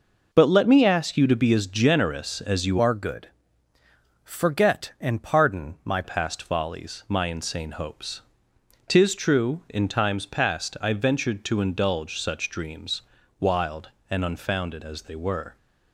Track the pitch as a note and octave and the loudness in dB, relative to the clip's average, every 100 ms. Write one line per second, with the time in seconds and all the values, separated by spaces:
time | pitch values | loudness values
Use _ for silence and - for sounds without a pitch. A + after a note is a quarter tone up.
0 | _ _ _ - C#3+ F#3+ G3+ C#4 A3+ F3+ | _ _ _ 6 6 6 8 6 6 2
1 | - - C3 A#2+ A#2+ A2 G2 G2+ B2+ E3 | 0 2 4 4 4 4 0 2 4 4
2 | F2+ C#2+ - - - F#2+ F#2 F#2 A#2 A2 | 2 -2 -8 -10 -2 -2 0 2 2 0
3 | G2 A#1 - _ _ _ _ _ _ _ | -6 -8 -16 _ _ _ _ _ _ _
4 | _ _ - - F3 C#3+ G#3 - - _ | _ _ -20 -2 -2 2 2 2 -10 _
5 | B2+ A2+ - D#3 D3+ F#2+ D2+ F2 - F#2+ | -4 -4 0 2 2 0 -10 -12 -4 -4
6 | F2+ - D#2+ - - E2+ D#2+ F2 D#2+ - | -2 -4 -4 -8 -4 -4 -4 -8 -14 -16
7 | - G2+ F2 E2 - F2 D#2+ D#2 D2+ - | -4 -2 -2 -4 -8 -8 -8 -8 -10 -10
8 | - - _ _ _ _ _ _ - F3+ | -14 -14 _ _ _ _ _ _ 2 4
9 | G3 - - C#3 A#2 D#3+ _ G#2 G2+ A#2 | 4 0 0 2 0 -4 _ -2 -2 0
10 | G#2 G2+ - - B2 D#2+ - - G#2+ G#2+ | 0 -2 -6 -2 -2 -2 -8 -6 -4 0
11 | C3 C#3 B2+ G2+ - G#2+ F#2+ F2+ G2 E2+ | 0 0 -2 -4 -2 -2 0 0 0 -2
12 | D#2+ - - D#2 - - D#2+ D#2+ E2+ - | -6 -8 -8 -6 -8 -8 -10 -12 -10 -10
13 | _ _ _ _ F#2 F2+ E2 D#2 - _ | _ _ _ _ 0 0 -2 -6 -16 _
14 | _ F#2+ F2+ E2+ - F#2+ F2 D#2+ D#2 D#2 | _ -4 -2 -4 -4 -4 -4 -10 -12 -14
15 | - D#2+ F2+ F2+ D2+ _ _ _ _ | -12 -8 -4 -4 -8 _ _ _ _